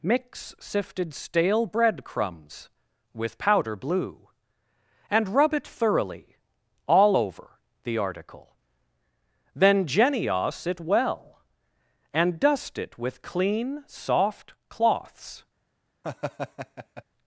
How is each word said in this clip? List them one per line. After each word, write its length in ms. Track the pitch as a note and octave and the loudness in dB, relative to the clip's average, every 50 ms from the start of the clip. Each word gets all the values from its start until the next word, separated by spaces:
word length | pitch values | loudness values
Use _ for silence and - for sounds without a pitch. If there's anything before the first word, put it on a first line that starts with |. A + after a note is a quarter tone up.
| - | 0
Mix 520 | F3 A#3 B3+ - _ - - - - - _ | 0 0 0 -2 _ -18 -16 -16 -16 -18 _
sifted 540 | - - - G3+ G3 - - - F3+ E3 C#3 | -14 -4 -4 -4 -4 -4 -6 -6 -6 -6 -8
stale 540 | - - - - E3+ E3 F#3 G#3 A3+ A#3 | -14 -16 -2 0 2 2 2 2 0 0
bread 360 | F#3 - G3+ A#3 A3+ F#3+ C#3 - | -2 0 2 2 2 2 -2 -14
crumbs 680 | - - B2 G#2+ F#2 E2+ D#2+ D2+ D2 - - - _ _ _ _ _ _ _ _ _ _ | -8 -2 -2 -2 -2 -2 -10 -16 -20 -20 -20 -20 _ _ _ _ _ _ _ _ _ _
with 260 | A2+ A2+ A2 - | -6 -6 -6 -6
powder 380 | _ - G3+ G#3+ G3 C#3+ A2+ G#2+ | _ 2 2 2 2 2 -2 -6
blue, 540 | F#2+ A2+ C#3 F3 F#3+ C#3+ G2 D2+ - - _ _ _ _ _ _ _ _ _ _ _ _ _ _ _ _ _ | -6 -4 -2 -2 -2 -2 -4 -8 -14 -20 _ _ _ _ _ _ _ _ _ _ _ _ _ _ _ _ _
and 160 | G3+ A3 A3 | 0 0 0
rub 260 | F#3+ G3+ C4 D4+ D4+ D#4 | 2 4 4 4 4 2
it 140 | D4 - | -2 -4
thoroughly 720 | - - - A#3 A3 F#3+ C3+ G#2+ F#2+ F2 F2 - _ _ _ _ _ _ _ _ _ _ _ _ | -8 -4 0 0 2 2 2 0 0 -6 -12 -12 _ _ _ _ _ _ _ _ _ _ _ _
all 300 | - D#3 F#3 G3+ G#3 G3+ | 4 6 6 6 6 4
over 460 | B2+ A2 F#2+ F2 - - - _ _ _ _ _ _ | 2 2 0 -4 -12 -20 -20 _ _ _ _ _ _
the 140 | _ B2+ A2+ | _ -4 -2
article; 600 | A2 G2+ F#2+ F2 E2+ D#2+ - - D2+ - _ _ _ _ _ _ _ _ _ _ _ _ _ _ _ _ _ _ _ _ _ _ | -2 -2 -2 -4 -8 -14 -16 -20 -20 -20 _ _ _ _ _ _ _ _ _ _ _ _ _ _ _ _ _ _ _ _ _ _
then 320 | C3+ F#3+ G3 G3+ G3 F#3 | 4 4 6 6 4 2
genios 800 | C#3 B2 F3 A#3 C#4+ C#4+ A#3 D3 G#2+ F#2 F#2 F#2 B2+ - - - | 2 4 4 4 4 2 0 -2 0 0 0 0 -2 -4 -4 -6
it 140 | F3 F3+ F3 | -6 -6 -4
well, 640 | E3 D#3+ G3 A3+ C4 A#3+ G#2+ - - - - _ _ _ _ _ _ _ _ _ _ _ _ _ _ _ | -2 0 0 2 2 0 -4 -6 -10 -20 -20 _ _ _ _ _ _ _ _ _ _ _ _ _ _ _
and 260 | - D#3 E3+ F3+ E3+ D#3+ | 0 0 0 0 0 2
dust 380 | - D4 D4+ - - - _ | 2 2 2 2 -4 -10 _
it 220 | A2+ F2+ - - - | -8 -8 -8 -8 -6
with 240 | A#2 B2+ - _ | -6 -6 -6 _
clean 640 | - - - F3 F#3 G3 G#3 A3 A#3+ C4 C#4+ D4 C#4 | -18 -6 -4 -2 0 0 0 -2 -4 -6 -8 -10 -12
soft 680 | _ - - - - B2+ C#3+ F#3+ G#3+ G3+ - - - - _ _ _ | _ -20 -10 -2 0 2 2 2 0 -2 -10 -20 -20 -20 _ _ _
cloths. 760 | - - A3+ A#3 F#3 - - - _ - - - - - _ _ _ _ _ _ _ _ _ _ _ _ _ D#3 C3+ _ - C#3+ _ - C#3 - _ - C3+ _ _ - - _ _ - _ _ _ _ _ | -4 0 2 2 2 0 -4 -12 _ -20 -20 -18 -18 -20 _ _ _ _ _ _ _ _ _ _ _ _ _ -12 -8 _ -8 -8 _ -8 -10 -10 _ -14 -14 _ _ -20 -20 _ _ -20 _ _ _ _ _